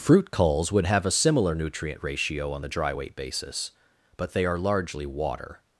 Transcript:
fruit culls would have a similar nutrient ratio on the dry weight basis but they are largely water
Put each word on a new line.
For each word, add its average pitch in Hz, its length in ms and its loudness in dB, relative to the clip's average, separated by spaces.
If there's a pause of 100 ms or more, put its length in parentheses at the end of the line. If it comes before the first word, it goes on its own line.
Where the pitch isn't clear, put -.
fruit 190 300 6
culls 82 400 2
would 98 160 4
have 98 180 2
a 95 60 2
similar 123 420 4
nutrient 78 480 -4
ratio 71 520 -4
on 71 100 -8
the 71 80 -8
dry 73 240 -2
weight 69 240 -8
basis - 560 -8 (440)
but 90 200 -6
they 92 120 2
are 87 140 0
largely 90 460 -2
water 69 560 -6 (180)